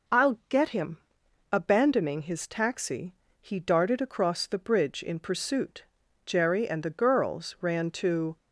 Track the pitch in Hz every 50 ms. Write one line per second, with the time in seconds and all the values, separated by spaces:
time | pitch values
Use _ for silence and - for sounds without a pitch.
0 | _ _ 233 240 269 285 226 - _ _ - 262 311 - - 196 156 151 165 _
1 | _ _ _ _ _ _ _ _ _ _ - 202 - - 202 214 269 294 269 240
2 | 170 143 143 156 143 165 170 156 - - - - 220 233 254 - - - 131 113
3 | - 180 _ _ _ _ _ _ _ - 208 185 165 - 175 165 175 190 254 247
4 | 269 254 - - 190 170 175 - - - - 190 _ - 233 196 151 139 - -
5 | - - 170 160 - - 185 - - - 277 269 - - _ - - _ _ _
6 | _ _ _ _ _ - - 175 165 165 180 208 233 - 165 160 151 165 156 -
7 | 233 254 269 233 139 92 78 - 170 - - _ - 175 170 170 165 170 - -
8 | - 180 170 165 160 160 160 _ _ _